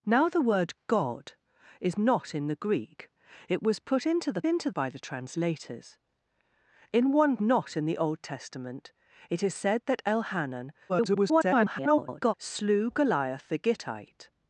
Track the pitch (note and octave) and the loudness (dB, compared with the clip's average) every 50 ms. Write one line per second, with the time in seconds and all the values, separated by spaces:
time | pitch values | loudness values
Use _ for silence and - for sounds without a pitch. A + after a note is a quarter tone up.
0 | _ G#3 A3+ B3+ D#4 E4+ - F4 C4+ A#3 G#3 F#3+ F3 E3+ - _ _ - A#2+ - | _ 4 4 4 4 4 4 2 2 4 2 2 0 -2 -4 _ _ 0 0 0
1 | D3+ B2 A#2 - - - - _ _ _ _ _ _ - - _ - F#3 E3+ G#3 | 0 0 -4 -8 -12 -18 -20 _ _ _ _ _ _ -20 -14 _ -4 -2 0 2
2 | G#3 B3 B3 - - - - D3+ C#3+ D3 D3+ _ - G#3 G#3+ C#3 G#2+ _ _ - | 2 4 2 2 0 -4 -6 -4 -2 -2 -4 _ -2 -2 0 0 -2 _ _ -20
3 | - _ _ _ _ _ - - - _ F3+ - - A3 G#3 - _ - C4+ B3+ | -20 _ _ _ _ _ -20 -20 -4 _ -4 0 2 0 0 0 _ -2 -2 0
4 | - D#4+ E4 F4 - D4 G3 F3 - D#4+ E4+ E4+ - C#4+ F#3+ D#3 C3+ C3 - - | 0 0 0 0 -2 -2 -4 -2 0 0 0 0 -2 -4 -4 -2 -4 -4 -6 -10
5 | - - D3 B2+ B2+ B2+ - E3 E3+ E3+ E3 - - - A#2+ A2+ - - - _ | -12 -10 -10 -10 -10 -6 -4 -2 -2 -2 -2 -4 -8 -14 -14 -14 -14 -20 -20 _
6 | _ _ _ _ _ _ _ _ _ _ _ _ _ _ _ _ - _ - A#3 | _ _ _ _ _ _ _ _ _ _ _ _ _ _ _ _ -12 _ 2 2
7 | B3 C4+ C4+ D4+ D4+ C#4+ B3+ - G#3 A3 B3+ G#3+ - - - D#3+ D3+ D#3 E3 - | 4 4 4 4 4 4 4 2 2 2 2 2 0 -2 -4 -2 -2 -2 0 0
8 | E3 D#3 D#3 - - - D#3+ - - - - C3+ B2+ B2 B2 C#3 _ - _ _ | 0 -2 -2 -4 -8 -12 -12 -12 -12 -14 -12 -12 -10 -10 -12 -12 _ -20 _ _
9 | _ _ _ - - _ F3 E3+ G3+ F#3+ - - - G3 G#3+ A#3+ _ - C4 - | _ _ _ -20 -6 _ -4 -2 -2 -2 -2 -2 -2 0 0 0 _ -2 -4 -2
10 | - G3+ G#3+ A3+ G#3+ - F#3 F3+ D3+ C3 B2+ B2 B2 C3+ - _ _ - F#3 F3 | 0 -2 -2 -2 -2 -4 -4 -4 -4 -4 -6 -8 -10 -12 -16 _ _ 0 0 2
11 | - E3+ G3+ G3 G3+ - D#4+ D#4+ D#4 F#3 A3 B3 A3 G3+ - - C4+ - G3+ - | 2 2 2 2 2 4 4 4 4 4 4 4 2 2 0 -2 2 2 2 2
12 | - - - - - A#3 G3 _ - - - - G#3 G3+ G#3 G3+ G#3+ A#3+ - - | 2 -4 -6 -2 0 0 0 _ -8 -10 -8 -4 0 2 2 2 0 -2 0 0
13 | D4 B3+ F3+ C#3+ C3+ C3 C3 C3+ - _ D#3+ D3+ - A3+ A3+ - - - A2+ G#2+ | 2 2 2 2 0 -2 -4 -6 -6 _ -6 -2 0 -2 -2 -2 -6 -10 -10 -10
14 | G#2+ _ _ _ - _ _ _ _ | -14 _ _ _ -20 _ _ _ _